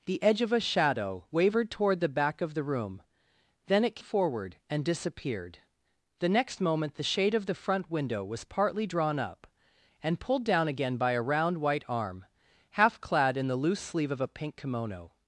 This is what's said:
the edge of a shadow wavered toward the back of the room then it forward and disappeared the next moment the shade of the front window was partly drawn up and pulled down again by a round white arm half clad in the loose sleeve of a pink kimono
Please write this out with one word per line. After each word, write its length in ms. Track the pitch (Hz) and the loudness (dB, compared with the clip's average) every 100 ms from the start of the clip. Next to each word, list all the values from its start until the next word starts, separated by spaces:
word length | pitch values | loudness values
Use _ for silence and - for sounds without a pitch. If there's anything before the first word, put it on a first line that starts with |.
| - | -4
the 140 | 185 | 2
edge 180 | 208 214 | 2 2
of 100 | 233 | 2
a 80 | 233 | 0
shadow 640 | - 185 151 120 98 95 - | 0 2 2 2 -4 -6 -2
wavered 400 | 160 190 220 226 | 2 4 4 -2
toward 300 | - 202 185 | 0 2 2
the 160 | 170 | 0
back 260 | 139 143 156 | 2 0 0
of 140 | 165 | -4
the 80 | 151 | -2
room 400 | 143 135 104 95 _ _ _ _ _ _ - | -2 -2 -4 -8 _ _ _ _ _ _ 0
then 180 | 196 | 2
it 180 | 233 - | 2 -2
forward 600 | - 208 175 117 95 - _ | -2 0 0 -2 -6 -12 _
and 140 | 151 | -2
disappeared 760 | 143 165 170 - 143 104 90 - _ _ _ _ _ _ | 0 -2 -4 -6 -6 -6 -8 -16 _ _ _ _ _ _
the 80 | 175 | 2
next 320 | 208 262 - | 2 0 -2
moment 360 | 180 160 151 | 0 0 -2
the 140 | - 147 | -4 -4
shade 240 | - 196 | 0 2
of 120 | 220 | 0
the 100 | 196 | -2
front 340 | 175 - 190 180 | -4 -2 -2 -2
window 360 | 160 135 107 | -2 -2 -2
was 180 | 95 117 | -4 -8
partly 420 | - - 202 208 | -6 0 0 0
drawn 340 | 214 170 156 147 | -2 0 0 0
up 280 | 104 - - _ _ _ _ _ | -4 -8 -20 _ _ _ _ _
and 160 | 156 170 | -2 -2
pulled 240 | - 269 | 0 0
down 240 | 220 175 160 | 2 2 2
again 300 | 135 131 123 | 0 -2 0
by 160 | 127 | 2
a 80 | 123 | 2
round 380 | 117 147 170 175 | 0 0 0 0
white 260 | 147 147 - | 0 -2 -2
arm 380 | 120 104 92 - _ _ _ _ | -4 -4 -8 -16 _ _ _ _
half 280 | - 220 - | 4 4 2
clad 380 | - 165 131 131 | -2 2 2 2
in 100 | 131 | -2
the 80 | |
loose 240 | 127 151 196 | 0 0 -2
sleeve 320 | - 170 143 | -4 -2 -2
of 80 | 135 | -2
a 80 | 127 | -4
pink 300 | - 151 - | -4 -10 -8
kimono 560 | 143 120 113 90 85 _ | -6 -4 -4 -8 -14 _